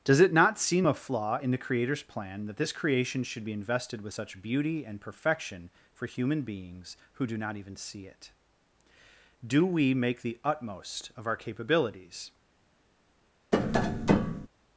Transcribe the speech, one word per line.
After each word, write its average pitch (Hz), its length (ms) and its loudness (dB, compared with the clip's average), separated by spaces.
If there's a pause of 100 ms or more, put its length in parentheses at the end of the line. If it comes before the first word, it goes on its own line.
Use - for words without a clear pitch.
Does 139 160 6
it 175 140 8
not 185 240 6
seem 165 300 2
a 143 80 6
flaw 113 480 -2
in 127 80 0
the 127 80 2
Creator's 127 460 -2
plan 101 420 -8
that 104 100 -8
this 151 140 -2
creation 127 540 0
should 113 200 -8
be 110 80 -4
invested 107 480 -2
with 101 140 -10
such 104 300 -10
beauty 147 420 -2
and 104 160 -10
perfection 104 720 -4 (240)
for - 120 -8
human 139 360 -2
beings 92 560 -10 (160)
who 135 120 -2
do 110 120 -4
not 107 180 -4
even 98 220 -12
see - 280 -12
it? - 260 -20 (1120)
Do 139 180 6
we 156 300 4
make 123 280 0
the 120 220 -6
utmost 117 720 -6
of 110 100 -10
our 113 120 0
capabilities?" 110 920 -2 (2500)